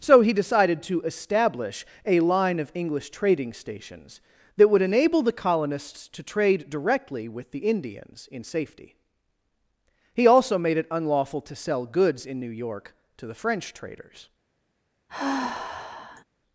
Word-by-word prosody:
So 270 -4 +9
he 230 +1 +3
decided 200 -5 +2
to 175 -2 -3
establish 220 - -2 0.2
a 180 -5 +4
line 180 0 +2
of 150 - -6
English 155 -5 -5
trading 145 - 0
stations - - -15 0.4
that 210 - +10
would 200 -2 +4
enable 265 - +3
the 235 - +1
colonists 150 -7 -3
to - - -14
trade 190 -9 0
directly 150 - -3
with 120 +3 -13
the 145 +10 -3
Indians 120 - -6
in 125 -4 -13
safety. 160 +5 -8 1.2
He 240 - +2
also 240 -3 +7
made 165 -2 0
it 160 - -1
unlawful 150 -3 -1
to 145 - -16
sell 125 -2 -4
goods 160 -1 +1
in 130 -1 -9
New 120 -2 -9
York 115 -3 -10 0.2
to - - -14
the 115 - -12
French 225 -5 -4
traders. - - -18
170 Hz, 140 wpm, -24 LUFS, 140-210 Hz, 1.2 s, that